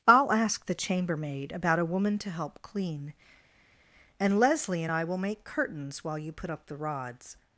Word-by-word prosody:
I'll 255 +5 +10
ask 220 -1 +3
the 180 - -1
chambermaid 160 -6 -2
about 170 -2 +3
a 170 - +2
woman 195 +5 +1
to 205 -1 -6
help 160 -4 -7
clean, 155 -8 -6 1.1
and 200 +1 +4
Leslie 240 - +4
and 165 - -2
I 165 0 +1
will 180 +2 -3
make 210 +2 -3
curtains 150 - -4
while 155 -1 -4
you 155 +1 -8
put 175 +3 -10
up 155 -1 -7
the 145 - -11
rods." 135 -5 -7
170 Hz, 180 wpm, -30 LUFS, 155-200 Hz, 1.1 s, I'll